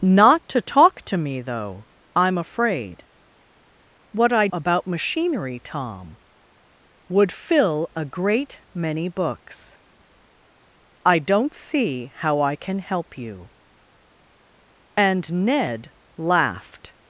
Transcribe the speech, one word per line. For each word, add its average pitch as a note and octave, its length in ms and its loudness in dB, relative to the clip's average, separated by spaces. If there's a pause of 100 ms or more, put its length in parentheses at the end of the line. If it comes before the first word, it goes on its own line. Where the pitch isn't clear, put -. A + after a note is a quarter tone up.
"Not G#3 440 6
to - 140 0
talk - 420 4
to - 140 -4
me, C#3 240 -4
though, A2 440 -8 (300)
I'm F#3 240 2
afraid. D#3+ 640 -4 (1040)
What A#3 220 2
I G#3+ 200 2
about F3 340 -2
machinery, F3+ 720 -4
Tom, G2+ 600 -10 (920)
would G3 240 2
fill E3+ 640 0
a D#3+ 80 -4
great G3+ 580 -4 (100)
many E3 360 -4
books. - 720 -8 (1300)
I F3+ 140 6
don't G3+ 340 0
see C3+ 600 -4
how D3 260 0
I C#3+ 140 2
can F#3+ 240 -6
help F3 400 -6
you," G2+ 320 -12 (1500)
and F#3+ 360 2
Ned F3+ 580 -2 (260)
laughed. D#3+ 760 -2 (140)